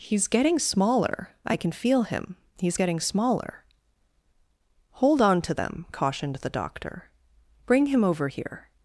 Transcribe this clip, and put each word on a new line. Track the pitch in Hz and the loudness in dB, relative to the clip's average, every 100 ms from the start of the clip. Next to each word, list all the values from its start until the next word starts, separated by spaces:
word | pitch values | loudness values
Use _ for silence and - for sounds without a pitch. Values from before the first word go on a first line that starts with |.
"He's | - 208 - | -2 -2 2
getting | 220 294 339 | 2 4 2
smaller, | - - 202 254 - - - _ | 0 2 2 2 0 -4 -10 _
I | - | -4
can | - 170 | -2 -2
feel | - 233 262 | -2 2 2
him. | 208 - - - _ - | 2 -4 -8 -16 _ -4
He's | 180 | -4
getting | 175 185 165 | 0 0 0
smaller." | - 196 247 208 - - _ _ _ _ _ _ _ _ _ _ _ _ _ | -2 0 0 0 -4 -14 _ _ _ _ _ _ _ _ _ _ _ _ _
"Hold | - 269 302 | 0 2 6
on | 208 180 | 4 4
to | - | 0
them," | 156 - - 175 | -4 -4 -8 -14
cautioned | - 139 135 143 135 | -4 -2 -2 -8 -6
the | - | -6
Doctor. | - 78 - - - - _ _ _ _ _ - | -6 -8 -8 -12 -12 -18 _ _ _ _ _ 0
"Bring | 254 285 | 2 4
him | 269 | 4
over | 196 160 139 | 2 2 -4
here." | - - - - _ | -4 -12 -14 -20 _